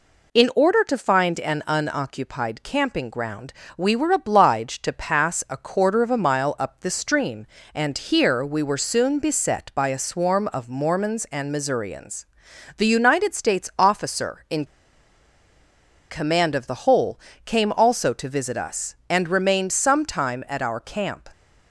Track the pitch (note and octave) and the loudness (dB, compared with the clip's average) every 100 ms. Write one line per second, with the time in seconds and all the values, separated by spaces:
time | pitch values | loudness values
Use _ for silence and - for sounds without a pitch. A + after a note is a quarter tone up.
0 | _ _ _ A3+ A#3+ - D#4 A4 G#4 C4 | _ _ _ 4 4 6 4 4 2 -2
1 | - F#3+ F3+ E3+ D3+ D#3 - D#3 D3+ C#3 | 2 4 2 -2 -4 -4 0 -2 0 -4
2 | C#3 - C3 C3+ A#2 A2+ - C#4 C#4 E3 | -6 -6 -8 -4 -6 -6 -6 -2 -2 -4
3 | B2 A#2+ A2+ G#2 C3 - - - F#3+ A#3 | -6 -6 -6 -8 -14 -18 -20 -2 0 2
4 | E4 F#4+ - G#3 E3 A2+ A2+ - - - | 2 0 4 6 6 4 -4 -6 -6 -6
5 | - D3+ D#3+ - - C3 - - F#3+ A3 | -2 0 0 -2 -8 -12 -4 2 2 2
6 | A#3 B3 D#3+ C3 C#3 - C3+ _ F#3 - | 0 2 2 2 0 -2 -6 _ -8 -6
7 | - D4 G3 G#2+ - - - - D3+ C3+ | 0 0 0 -8 -16 -20 -12 -6 -4 -6
8 | - E4 A3+ B2 C#3+ D3+ C#3+ C#3 - A#3 | -2 2 2 2 -2 -4 -2 -2 0 0
9 | B3+ D4 D#4 - - A#2 - - C3+ C3+ | 2 0 -2 -2 -2 -4 -4 -4 -2 -2
10 | - - F3+ F#3+ G#3 C3+ A#2 C3 D3+ F#3 | -6 -2 0 0 0 -6 -8 -4 0 0
11 | G#3 A3+ - D3 C#3+ D3 C#3 B2 G2+ C#2 | -2 -6 -6 -6 -4 -4 -2 -4 -4 -10
12 | - - - _ - - - - A3 A3+ | -14 -16 -16 _ -20 -20 -20 -2 2 6
13 | B3 E4 G4+ - - F#3 - - F#3+ G#3 | 6 4 0 0 0 0 -2 2 4 4
14 | D3 - G#2 - _ D#3 C#3+ _ _ _ | -6 -4 -6 -8 _ -4 -4 _ _ _
15 | _ _ _ _ _ _ _ _ _ _ | _ _ _ _ _ _ _ _ _ _
16 | _ D#3 D#3 E3+ E3+ C#3 - B2+ - A#3 | _ -6 0 2 2 0 -4 -2 4 4
17 | A2 A2+ - - - A3+ G#3 - A#3 A#3+ | 2 -6 -20 -20 -4 0 0 4 2 4
18 | C3+ A#2 C3+ C#3 B2 A2+ E2 - - - | -2 -2 -4 -4 -4 -6 -8 -8 -10 -14
19 | _ F3+ E3+ F#3+ F#3+ F#3+ F#3+ - C4+ D4 | _ -2 0 0 2 0 -2 0 2 2
20 | D4 - C3+ B2 - C#3 B2 A2+ - G#3 | 0 -2 -4 -4 -8 -4 -4 -6 -8 -6
21 | F#3 G#2+ - - _ _ _ | -6 -8 -16 -20 _ _ _